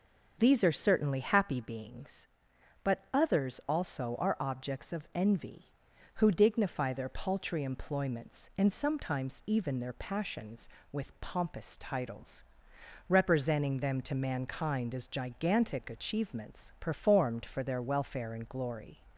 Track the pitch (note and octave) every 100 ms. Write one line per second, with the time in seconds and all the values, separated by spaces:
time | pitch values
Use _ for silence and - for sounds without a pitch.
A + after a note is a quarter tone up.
0 | _ _ _ - A#3+ C4+ F3+ - - F#3+
1 | C#3+ C3+ - G3+ G3 B2+ A2+ A2+ G#2+ C3
2 | C#3+ - - _ _ _ _ _ - F#3+
3 | _ C4+ D#4 E3+ C3 - - D#3+ F#3 -
4 | A#2+ A#2+ F#3 - C#3 C3 C#3 C3+ - E3
5 | - F3 G3 G3 - - - _ _ _
6 | - - G#3+ E3+ G#3+ A3+ G3 - C3+ C3
7 | C3 - - F#3+ - E3 C3+ C3 - C#3+
8 | C#3 A#2+ - - - - G3+ - D4 D4+
9 | - C#3 C3+ - - A3 F3 C3 B2 -
10 | - G3+ G#3 - A2 A#2 - - - C#3+
11 | C3 - - F3+ E3+ - - - - C3+
12 | B2+ G#2 - - - - - - - -
13 | - F#3 F#3 D#3+ C3+ D3 C#3+ C3+ C#3 C3
14 | - C3+ C3+ B2+ B2+ - D#3 C3+ A#2+ B2+
15 | - C#3 B2+ A#2 E3 G#3+ A3+ C3+ - A2+
16 | - G#3+ A3 A2+ - - - - - D3+
17 | - G3+ C3 A#2 - - C3 B2+ A#2+ C#3+
18 | C3+ C3+ A2+ A2+ A2+ C3 B2 A2+ - D3+
19 | -